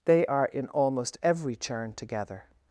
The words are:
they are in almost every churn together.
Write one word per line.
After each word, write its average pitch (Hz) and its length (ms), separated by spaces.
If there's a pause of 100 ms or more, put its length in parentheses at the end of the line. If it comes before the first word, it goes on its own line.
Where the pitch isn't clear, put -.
they 165 200
are 139 220
in - 220
almost 135 540
every 165 320
churn 113 380
together. 104 520 (260)